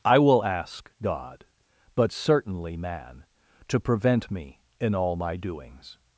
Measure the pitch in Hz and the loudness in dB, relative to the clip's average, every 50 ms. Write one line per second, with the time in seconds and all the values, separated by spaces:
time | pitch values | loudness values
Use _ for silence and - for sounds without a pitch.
0 | _ 110 120 143 147 143 131 117 101 101 92 87 78 - - - - - _ _ | _ 6 6 8 8 8 6 6 4 0 -2 -4 -6 -8 -14 -20 -20 -20 _ _
1 | 110 98 82 69 64 64 65 - - _ _ _ _ _ _ _ _ _ _ - | -4 -4 -4 -4 -8 -14 -18 -20 -20 _ _ _ _ _ _ _ _ _ _ 0
2 | 117 110 - - - - 151 135 - 101 92 87 85 82 85 82 87 87 87 78 | 0 0 0 -4 2 2 2 2 2 -4 -8 -6 -6 -8 -8 -8 -8 -8 -8 -10
3 | 64 64 65 69 - _ _ _ _ _ _ _ - - - 120 - - 120 104 | -12 -16 -20 -20 -20 _ _ _ _ _ _ _ -8 -4 -4 -2 0 0 -2 0
4 | 101 127 123 117 - - 98 90 73 69 - _ _ _ _ _ 120 110 101 95 | 2 2 2 2 -2 -4 -10 -10 -10 -14 -20 _ _ _ _ _ -4 -2 0 0
5 | 92 90 87 85 85 85 85 90 92 95 82 73 65 58 62 64 - - - _ | -2 -2 -2 -4 -6 -6 -6 -6 -8 -8 -10 -10 -14 -18 -20 -20 -20 -20 -20 _
6 | _ _ _ | _ _ _